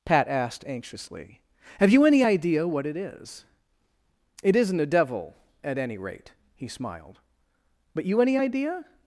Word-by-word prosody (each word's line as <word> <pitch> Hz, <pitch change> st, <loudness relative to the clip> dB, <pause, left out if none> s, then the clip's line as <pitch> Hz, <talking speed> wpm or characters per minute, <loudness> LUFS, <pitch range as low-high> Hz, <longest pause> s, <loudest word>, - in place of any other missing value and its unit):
Pat 155 Hz, -6 st, +3 dB
asked 125 Hz, -3 st, -4 dB
anxiously. 130 Hz, -4 st, -13 dB, 0.4 s
"Have 200 Hz, 0 st, +6 dB
you 275 Hz, +5 st, +8 dB
any 285 Hz, -4 st, +6 dB
idea 175 Hz, -7 st, +1 dB
what 145 Hz, -4 st, -3 dB
it 150 Hz, +1 st, -6 dB
is?" 195 Hz, +2 st, -12 dB, 1.0 s
"It 195 Hz, +2 st, +3 dB
isn't 190 Hz, -8 st, +2 dB
a 150 Hz, -, +1 dB
devil, 160 Hz, -5 st, -1 dB, 0.3 s
at 135 Hz, -2 st, -5 dB
any 120 Hz, -6 st, -5 dB
rate," 95 Hz, 0 st, -13 dB, 0.2 s
he -, -, -12 dB
smiled. -, -, -12 dB, 0.7 s
"But 160 Hz, -, -6 dB
you 210 Hz, +6 st, +2 dB
any 265 Hz, +2 st, +3 dB
idea?" 270 Hz, +6 st, -2 dB
175 Hz, 150 wpm, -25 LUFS, -, 1.0 s, you